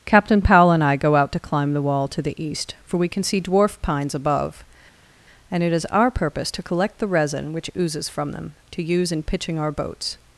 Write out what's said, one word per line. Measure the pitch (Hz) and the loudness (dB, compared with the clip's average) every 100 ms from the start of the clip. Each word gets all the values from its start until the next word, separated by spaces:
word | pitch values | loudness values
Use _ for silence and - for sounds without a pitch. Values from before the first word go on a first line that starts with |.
Captain | - 214 - 214 | 6 4 6 2
Powell | 190 185 175 | 6 8 8
and | 165 | 6
I | 147 | 2
go | 139 151 | 2 4
out | 147 139 | 4 2
to | 175 | -2
climb | - 147 143 | -4 -2 0
the | 147 | -2
wall | 143 139 139 | 0 -2 -2
to | - | -4
the | 147 - | -6 -6
east, | 156 - - - | -8 -8 -10 -14
for | - 180 | -6 -2
we | 175 | -2
can | - | -2
see | 185 196 | -2 -2
dwarf | 180 190 202 - | 2 2 2 0
pines | - 143 143 | -4 -2 -2
above, | 143 147 139 147 - - - - _ _ _ _ - _ | -4 -2 -2 -2 -8 -20 -20 -20 _ _ _ _ -20 _
and | 180 | -2
it | 170 | 0
is | 165 | 0
our | - 202 247 | 0 0 2
purpose | - 160 - 151 | 0 -4 -4 -8
to | - | -8
collect | - 175 208 - | -4 -2 -2 -4
the | 208 | -2
resin | 175 151 139 143 | 0 0 -4 -6
which | 160 - 185 | -8 -8 -4
oozes | 170 147 139 | -4 -4 -8
from | - 147 | -6 -6
them, | - 165 - _ | -8 -12 -14 _
to | - | -8
use | 165 175 175 | -2 0 0
in | 160 | -2
pitching | 156 185 - 160 | -4 -4 -4 -4
our | 151 | -4
boats. | 147 - - - - _ | -4 -8 -8 -10 -10 _